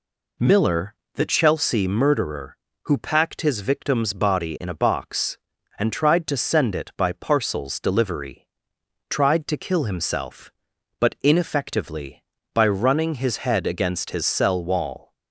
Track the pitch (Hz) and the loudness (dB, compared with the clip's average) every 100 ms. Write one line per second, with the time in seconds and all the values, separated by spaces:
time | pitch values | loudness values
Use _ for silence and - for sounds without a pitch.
0 | _ _ _ _ 120 202 123 85 98 _ | _ _ _ _ 4 4 4 0 -4 _
1 | _ - - - 160 156 - 113 95 104 | _ -4 -2 4 4 2 0 0 0 2
2 | 139 123 80 73 69 - _ _ - 139 | 2 2 -2 -6 -12 -18 _ _ -2 -2
3 | - 156 165 - 156 113 101 139 - 123 | 2 0 0 -2 -2 -2 -2 -2 0 0
4 | 110 98 101 95 82 78 90 82 120 78 | -2 0 0 2 -2 -6 -6 0 0 0
5 | - - - - _ _ _ - 107 - | -4 -6 -6 -8 _ _ _ -4 -4 0
6 | 151 175 - 135 - 160 123 85 - - | 2 2 0 -4 0 2 2 -2 -8 -2
7 | 90 90 - 143 - 87 67 - 98 98 | -2 -2 0 0 0 -6 -6 -2 0 2
8 | 98 78 69 - _ _ _ _ _ _ | 0 -4 -8 -14 _ _ _ _ _ _
9 | _ - 139 165 - 143 - 185 113 92 | _ 0 2 2 -2 -6 -2 0 0 -2
10 | - 73 65 - - _ _ _ _ _ | -2 -4 -6 -12 -20 _ _ _ _ _
11 | 120 - 143 165 170 147 - 110 82 78 | 0 2 4 4 2 -4 -2 -4 -4 -8
12 | 69 - _ _ _ - 110 98 120 147 | -8 -14 _ _ _ 2 2 2 2 2
13 | 160 135 127 - 131 104 87 90 92 90 | -2 -2 -4 -2 0 0 0 0 -2 -2
14 | - 87 - - 110 92 85 92 73 64 | -4 -4 -2 0 2 2 0 -2 -2 -8
15 | - _ _ | -18 _ _